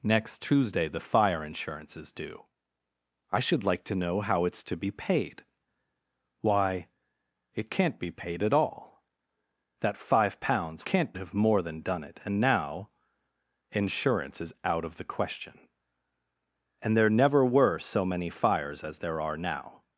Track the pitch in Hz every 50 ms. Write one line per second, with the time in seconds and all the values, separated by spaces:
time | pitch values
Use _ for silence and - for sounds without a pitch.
0 | - 107 110 110 107 - - - - - 147 143 131 107 92 90 82 78 76 -
1 | - - - 117 107 98 87 80 78 76 78 - - - 78 76 78 - - 82
2 | 78 - _ - 78 78 - - - _ _ _ _ _ _ _ _ _ _ _
3 | _ _ _ _ _ _ - 107 - - 180 135 98 101 92 - _ - 101 95
4 | 87 87 87 98 - 104 101 87 87 90 - - - - - 82 95 98 - -
5 | - - 190 147 92 76 - - _ _ _ _ _ _ _ _ _ _ _ _
6 | _ _ _ _ _ _ _ _ - 110 101 101 98 95 95 90 90 _ _ _
7 | _ _ _ _ _ _ _ _ _ _ _ - 110 _ - - 190 160 - -
8 | 92 85 82 - - 90 85 85 101 107 131 151 151 - - - - - _ _
9 | _ _ _ _ _ _ _ _ _ _ _ _ _ _ _ _ - 104 101 -
10 | - - 135 113 107 101 - _ - - 131 107 85 80 80 80 - - - 190
11 | 170 - - 92 95 - - 104 107 110 107 98 85 82 78 80 78 98 92 85
12 | 73 71 - - - 101 101 101 117 135 123 92 76 73 73 87 101 _ _ _
13 | _ _ _ _ _ _ _ _ _ _ _ _ _ _ - 104 101 92 - -
14 | - 139 120 92 69 69 - - 87 80 - _ - 92 85 82 80 80 78 -
15 | 87 - - - 101 85 - - - - - - - _ _ _ _ _ _ _
16 | _ _ _ _ _ _ _ _ _ _ _ _ _ _ _ _ - 110 110 113
17 | 110 107 107 113 131 143 139 143 131 123 120 139 135 104 85 80 - - - 107
18 | 95 92 90 87 87 85 - - - 110 101 80 71 73 73 73 - 78 78 -
19 | - 85 80 80 78 78 78 78 87 87 78 69 - - - - _ _ _